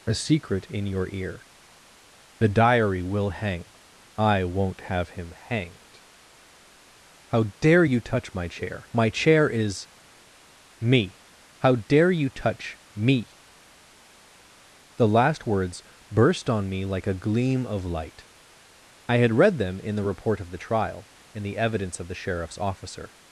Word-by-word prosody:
A 110 - +1
secret 140 - 0
in 100 -1 -6
your 95 -1 -4
ear. 95 -3 -9 0.9
The 110 - +4
Diary 110 -3 +4
will 100 +2 -2
hang. 95 -3 -5 0.5
I 105 -3 +3
won't 95 +1 -3
have 90 -2 -4
him 85 -2 -13
hanged. 90 - -9 1.3
How 110 -3 0
dare 165 +3 +8
you 125 -6 +3
touch 125 +2 -5
my 90 -2 -5
chair? 85 - -9
My 115 -1 +3
chair 155 +2 +5
is 105 -4 -3 0.9
Me! 115 -5 +2 0.3
How 130 -1 +5
dare 145 - +5
you 150 -7 +1
touch - - -5 0.2
Me?'" 120 +1 +2 1.7
The 120 - +4
last 120 +9 +3
words 95 -5 -2 0.3
burst - - +3
on 100 -3 -1
me 95 0 -5
like 95 -2 -5
a 100 - 0
gleam 120 +6 0
of 105 -5 -5
light! 80 -2 -9 0.8
I 120 - +4
had 120 -2 +4
read 200 - +6
them 95 -1 -4
in 105 0 -6
the 100 -1 -3
Report 100 +2 -2
of 90 -2 -13
the 90 - -10
Trial 105 +2 -3 0.2
in 105 - -9
the 100 0 -7
evidence 110 -6 -2
of 90 - -10
the 90 - -9
sheriff's 85 -2 -7
officer. 100 -2 -8
105 Hz, 145 wpm, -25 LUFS, 95-120 Hz, 1.7 s, dare